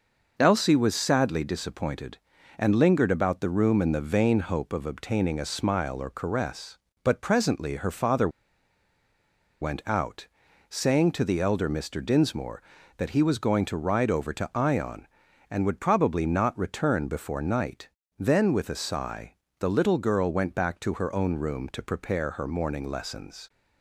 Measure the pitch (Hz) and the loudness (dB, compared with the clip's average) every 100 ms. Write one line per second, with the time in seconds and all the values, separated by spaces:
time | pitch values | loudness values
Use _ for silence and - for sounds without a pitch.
0 | _ _ _ - 143 220 - 147 117 - | _ _ _ 2 4 6 4 6 4 2
1 | - 135 127 80 73 87 85 - 80 71 | 2 2 4 0 -2 -4 -6 -6 -6 -4
2 | 65 - _ _ - - 110 107 165 170 | -10 -14 _ _ -20 -2 2 6 6 6
3 | 110 87 92 90 90 92 110 110 85 76 | 4 2 2 0 0 2 4 4 4 0
4 | 73 104 113 113 92 85 67 85 73 71 | 0 2 4 2 0 -4 -2 -6 -6 -10
5 | - 110 90 78 71 - 101 98 73 65 | -4 0 0 -2 -6 -2 0 0 -2 -6
6 | 67 - 87 117 80 - - - _ _ | -8 -6 -4 -2 -4 -8 -18 -20 _ _
7 | - 120 - 226 208 101 76 69 95 - | -2 -2 2 2 2 -2 -2 -4 -4 -2
8 | 120 131 95 - _ _ _ _ _ _ | 0 2 0 -2 _ _ _ _ _ _
9 | _ _ _ _ _ _ 76 73 - 104 | _ _ _ _ _ _ -4 -4 -2 -2
10 | 62 - - _ _ _ _ - 135 139 | -2 -8 -20 _ _ _ _ -2 2 4
11 | 170 - 110 87 95 104 82 76 - 80 | 4 2 0 2 0 0 0 -2 -4 -8
12 | 69 139 151 76 64 57 _ - - - | 0 2 2 -2 -10 -12 _ -20 -20 -8
13 | 90 139 156 127 113 104 95 85 85 107 | -2 2 2 2 2 2 0 -2 0 0
14 | 123 80 73 - 98 120 143 123 64 53 | 2 0 -2 -6 -6 -2 0 0 -2 -10
15 | - _ _ _ _ 101 98 85 - 208 | -18 _ _ _ _ -2 0 0 0 2
16 | 131 82 80 87 117 - 92 - 151 98 | 2 2 0 2 0 -2 -6 -2 0 0
17 | 71 78 - 71 78 120 76 - - _ | -2 -6 -6 -4 -2 -2 -2 -8 -20 _
18 | _ _ 101 170 214 117 - 69 - 78 | _ _ 2 4 4 2 -2 -6 -4 -4
19 | 64 55 55 _ _ _ 92 107 196 170 | -6 -10 -14 _ _ _ 0 2 2 2
20 | 113 101 90 85 92 - 87 - 104 85 | 2 2 2 0 -2 -2 -4 -4 -6 -4
21 | 92 98 92 80 76 67 67 - - 85 | -4 0 0 0 -2 -4 -6 -10 -6 -8
22 | - 92 76 - 69 85 80 73 69 67 | -4 -2 -2 -4 -4 -2 -2 -4 -6 -8
23 | - 53 50 - - _ _ _ | -8 -12 -14 -18 -20 _ _ _